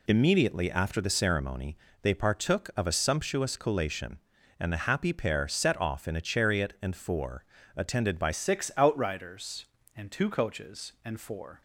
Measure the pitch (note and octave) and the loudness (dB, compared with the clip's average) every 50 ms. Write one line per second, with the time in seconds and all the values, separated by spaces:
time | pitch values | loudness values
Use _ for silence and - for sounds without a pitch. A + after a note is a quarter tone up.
0 | _ - G#2 A2 B2+ E3+ G3 F#3+ C3+ G#2 - F2+ F2+ F2+ - F2+ F#2+ - - A2+ | _ 4 4 6 6 6 6 6 6 4 2 0 -2 0 2 0 0 2 0 -2
1 | F#2+ G2 - - G#2+ F#2 F2 D2+ C2+ C2+ C2 B1+ C2 C#2+ D2+ _ - - - _ | -2 0 0 2 2 2 2 2 0 -4 -6 -6 -6 -8 -10 _ -20 -20 -20 _
2 | - G#2 F#2+ - - G#2+ G2+ - - - F3+ - - - - - F2+ F2 - - | 0 0 2 4 2 0 0 0 2 2 2 0 0 -6 -4 -2 0 0 0 2
3 | - - C#3 D#3 D3+ - - C#3 C3+ C3 - - - A#2+ G#2 F#2 D#2 D2+ - - | 2 2 2 0 0 -2 -2 -2 -2 -2 -4 -4 -2 0 2 2 0 0 -2 -6
4 | - A#1 - - _ _ _ _ _ _ _ _ - E2+ E2 E2 - - C3 C#3 | -8 -8 -10 -14 _ _ _ _ _ _ _ _ -2 -2 0 0 0 0 0 2
5 | - F3 E3+ - - - D2+ D2 C#2+ D2+ - - - D#3+ - - F#2 D2+ C#2+ D#2 | 0 -2 -2 0 0 0 2 2 0 -2 -4 0 0 0 2 2 0 -2 -2 -4
6 | - F2 D#2+ E2 - - - A#2+ A2+ G#2+ G#2 G2+ G2+ G2 - _ - G2 F#2 - | -4 -4 -4 -4 -4 -2 0 2 2 2 2 2 0 -2 -4 _ -6 -6 -6 -4
7 | - - F2+ D#2 C#2 B1+ B1 C2 _ _ _ - - - - - - - - B2 | -4 -2 -2 -2 -2 -4 -8 -12 _ _ _ -20 -20 -12 -6 -6 -4 -2 -2 0
8 | A2+ G2+ F2+ D#2+ E2 D#2 D#2 - - - G3 - - - - C3+ C#3 D3+ D3+ C#3+ | 0 0 0 0 -2 -2 -2 -2 -2 -2 -2 -2 -4 -6 2 6 6 6 6 2
9 | A#2+ G2 F#2+ F#2 F#2 F2 F#2 G#2+ - - - - - _ _ _ _ _ _ G#2+ | -2 -4 -4 -8 -12 -14 -14 -14 -12 -12 -12 -12 -14 _ _ _ _ _ _ -14
10 | G#2 G2+ - - F#3+ G#3+ - - A#2 G#2+ - - G#2 - G#2+ - - - - _ | -14 -12 -2 -2 -2 0 2 0 0 0 -2 -10 -14 -14 -14 -14 -14 -14 -16 _
11 | _ A#2 A2 G#2+ - - A2 F#2+ D#2 C2 E2+ - | _ -8 -8 -8 -8 -10 -10 -10 -10 -14 -16 -18